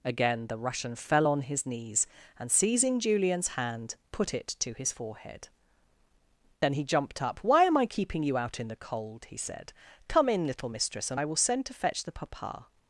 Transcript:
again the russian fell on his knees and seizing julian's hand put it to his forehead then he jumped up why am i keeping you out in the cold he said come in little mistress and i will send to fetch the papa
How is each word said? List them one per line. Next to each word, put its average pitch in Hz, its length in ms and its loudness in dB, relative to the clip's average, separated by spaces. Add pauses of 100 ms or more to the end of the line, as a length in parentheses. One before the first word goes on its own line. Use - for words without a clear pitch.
again 120 440 0
the 113 100 -4
russian 120 380 -6
fell 151 320 4
on 147 160 4
his 135 240 -4
knees 117 400 -2 (320)
and 123 120 -8
seizing 247 500 4
julian's 190 480 4
hand 117 480 -4 (160)
put - 220 -2
it - 260 -6
to 120 140 -2
his 131 180 -4
forehead - 580 -12 (1120)
then 143 120 4
he 143 100 -2
jumped 143 380 0
up 123 200 -4
why 294 220 8
am 349 120 6
i 262 100 4
keeping 175 360 -2
you 139 160 2
out 120 220 -4
in 117 80 -6
the 113 80 -8
cold 110 500 -8
he 110 100 -14
said - 380 -10 (340)
come 285 220 6
in 185 160 2
little 131 240 -4
mistress 113 420 -6
and 131 100 -2
i 147 60 -2
will 151 140 -2
send 254 300 2
to 254 60 -12
fetch - 300 -2
the - 80 -10
papa - 540 -10 (240)